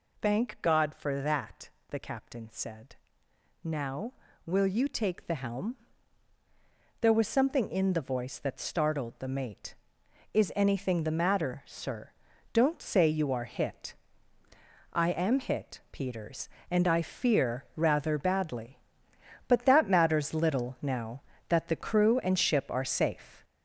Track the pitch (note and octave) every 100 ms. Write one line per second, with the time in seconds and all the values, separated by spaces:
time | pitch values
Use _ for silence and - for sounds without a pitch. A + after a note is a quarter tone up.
0 | _ _ G#3 G#3 A#3+ - E3+ D#3 D#3 -
1 | D3 C#3 C#3 D3+ A2 - - _ _ C#3
2 | - A2+ _ A#2+ A2 - A#2+ A2 B2+ -
3 | _ _ _ _ _ _ E3 D#3 C#3 C3+
4 | A3+ _ - _ - F#3+ G3 G3 C#4 -
5 | G#3 F3 - D3+ B2+ A#2+ G3 C4 _ _
6 | _ _ _ _ _ _ _ _ _ _
7 | A3+ A3 G#3+ C4+ C4+ C#4 G3+ F#3+ F#3+ E3
8 | C#3+ B2+ B2+ - C#3 - - - D3+ D3
9 | A#2+ - C3 C3+ B2+ - - - _ _
10 | _ _ - G#3+ F#3+ - G3+ G3+ - F3
11 | D#3 D#3+ F3 G3 C#3+ C3 - - - A2
12 | A#2 _ _ _ - A3+ C4+ E4+ - G#3
13 | D#3+ D#3 D3 B2+ A#2 - C#3 - - -
14 | _ - _ _ _ - - - - -
15 | E3+ - F#3 C4 - B2 - - _ -
16 | C3 A#2 G#2+ B2+ - - - F3+ F3 E3
17 | E3 - B3 G3+ B2 B2 - - D#3 D3
18 | D#3 D3+ F3+ F#3+ F3 A#2+ A#2 - _ _
19 | _ _ - - - - - F#3 F#3+ F#3
20 | E3 D#3 D3 D#3 D#3+ C#3 A#2+ B2+ C#3+ B2+
21 | A2+ B2 - - _ E3 - E3 - G#3+
22 | G#3+ B3 - F#3 - C#3+ - B2 C3 -
23 | C#3+ F#2 - - _ _